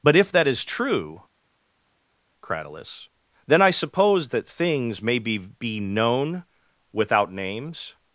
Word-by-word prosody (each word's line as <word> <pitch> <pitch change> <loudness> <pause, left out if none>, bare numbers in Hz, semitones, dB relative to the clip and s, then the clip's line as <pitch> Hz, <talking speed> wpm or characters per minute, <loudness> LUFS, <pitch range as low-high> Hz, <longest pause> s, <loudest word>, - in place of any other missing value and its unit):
But 150 +2 +7
if 195 +1 +6
that 170 -5 +4
is 135 -3 0
true, 75 +1 -3 1.2
Cratylus, - - -9 0.4
then 155 +6 +6
I 195 - +8
suppose 185 0 +2
that - - -4
things 130 - -2
may 120 +2 +1
be 110 -2 -3
be 110 +3 -8
known 120 - -1 0.5
without 100 -2 +1
names? 105 - -8
125 Hz, 125 wpm, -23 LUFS, 110-170 Hz, 1.2 s, I